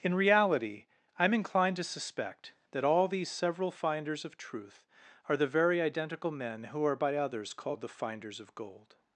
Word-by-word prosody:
In 180 Hz, -1 st, +1 dB
reality, 195 Hz, -, +4 dB, 0.3 s
I 175 Hz, -, +6 dB
am 195 Hz, -, +4 dB
inclined 190 Hz, -4 st, +2 dB
to 180 Hz, -, -4 dB
suspect, -, -, -7 dB, 0.2 s
that 135 Hz, -1 st, -4 dB
all 175 Hz, +6 st, +5 dB
these 185 Hz, -3 st, -3 dB
several 175 Hz, +1 st, -1 dB
finders 155 Hz, -3 st, -3 dB
of 160 Hz, -1 st, -12 dB
truth, 100 Hz, -1 st, -13 dB, 0.4 s
are 145 Hz, -, +3 dB
the 150 Hz, -, +3 dB
very 165 Hz, +5 st, +3 dB
identical 160 Hz, +1 st, -2 dB
men 115 Hz, -6 st, -7 dB
who 150 Hz, +5 st, -5 dB
are 145 Hz, -2 st, +3 dB
by 145 Hz, 0 st, 0 dB
others 125 Hz, -8 st, -3 dB
called -, -, -7 dB
the -, -, -10 dB
finders 110 Hz, -2 st, -8 dB
of -, -, -19 dB
gold. -, -, -14 dB
155 Hz, 185 wpm, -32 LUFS, 135-180 Hz, 0.4 s, I